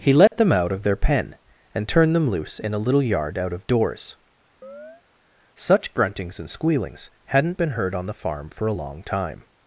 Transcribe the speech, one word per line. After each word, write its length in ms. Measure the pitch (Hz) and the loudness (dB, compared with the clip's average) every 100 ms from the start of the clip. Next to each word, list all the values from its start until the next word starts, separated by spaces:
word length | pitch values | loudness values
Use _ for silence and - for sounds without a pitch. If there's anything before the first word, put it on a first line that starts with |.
He 120 | 139 | 4
let 240 | 139 208 - | 6 6 6
them 140 | 214 | 4
out 200 | 98 87 | 4 2
of 100 | 98 | 0
their 140 | 104 | 0
pen 420 | 98 - 139 67 - _ _ _ | 2 4 2 -2 -12 _ _ _
and 120 | - 107 | -6 0
turned 280 | 165 160 | 4 4
them 160 | 165 147 | 4 2
loose 260 | 90 78 - | -2 -4 -8
in 160 | 107 | -6
a 60 | 104 | -2
little 240 | 110 139 | 0 2
yard 340 | 127 90 76 95 | 2 0 -2 -4
out 160 | 90 | -4
of 140 | 87 - | -6 0
doors. 500 | 120 98 - - - _ _ _ _ 523 571 622 659 _ _ _ _ _ | 2 2 -2 -14 -16 _ _ _ _ -18 -18 -18 -20 _ _ _ _ _
Such 400 | - - 196 - | -12 0 0 0
gruntings 460 | - 95 - 87 - | -2 -2 -2 -10 -8
and 100 | 80 | -10
squealings 640 | - 160 147 76 - - _ - | -4 0 0 -2 -10 -18 _ -2
hadn't 320 | 135 160 180 | 0 0 -2
been 120 | 165 | -2
heard 240 | 117 95 | 0 -2
on 140 | 92 92 | -4 -6
the 100 | - | -6
farm 320 | 87 73 76 | -6 -6 -10
for 160 | - 110 | -6 -4
a 80 | |
long 320 | 101 69 73 | -4 -6 -12
time. 420 | - 98 87 53 _ _ | -6 -4 -4 -10 _ _